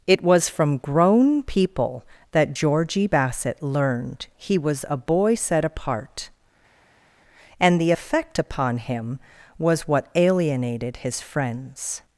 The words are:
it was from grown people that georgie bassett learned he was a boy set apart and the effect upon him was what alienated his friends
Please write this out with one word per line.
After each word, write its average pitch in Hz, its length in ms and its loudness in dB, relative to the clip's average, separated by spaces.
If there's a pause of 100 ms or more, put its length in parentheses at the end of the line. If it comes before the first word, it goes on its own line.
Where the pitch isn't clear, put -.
it 185 160 4
was 175 260 4
from 147 280 0
grown 214 640 4
people 127 600 -2 (260)
that 143 240 2
georgie 160 560 0
bassett 135 560 -2
learned 135 640 -2 (100)
he - 220 -2
was 147 320 -2
a 147 60 -2
boy 190 400 0
set 160 280 0
apart - 680 -6 (1300)
and 175 200 4
the 165 120 2
effect - 480 -2
upon 123 400 -2
him 117 420 -6 (380)
was 160 300 0
what 143 260 0
alienated 131 840 0
his - 240 -8
friends 131 840 -8 (140)